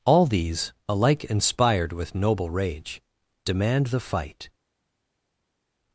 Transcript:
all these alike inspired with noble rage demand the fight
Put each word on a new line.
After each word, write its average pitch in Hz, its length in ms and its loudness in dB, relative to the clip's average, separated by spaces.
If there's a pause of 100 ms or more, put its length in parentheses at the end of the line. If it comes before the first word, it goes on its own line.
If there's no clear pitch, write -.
all 170 220 6
these 82 480 -2 (160)
alike 113 360 2
inspired 101 680 0
with 85 220 -8
noble 98 340 0
rage 82 540 -6 (420)
demand 117 420 0
the 123 120 -2
fight 78 500 -6 (1500)